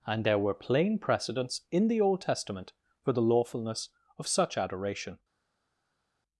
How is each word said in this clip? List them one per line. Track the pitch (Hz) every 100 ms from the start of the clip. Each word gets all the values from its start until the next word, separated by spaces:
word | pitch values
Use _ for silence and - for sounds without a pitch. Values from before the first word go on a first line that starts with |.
| -
And | 110
there | 110 104
were | 101
plain | 98 - 131 196 220
precedents | - 117 - 113 127 - _
in | 170 220
the | 226
Old | 196 185
Testament | - 131 - 95 92 _ _ _
for | -
the | 120
lawfulness | 113 117 120 123 113 110 - _ _ -
of | 156
such | - 180 -
adoration. | 95 92 101 98 - 82 _ _ _ _ _ _ _ _ _ _ _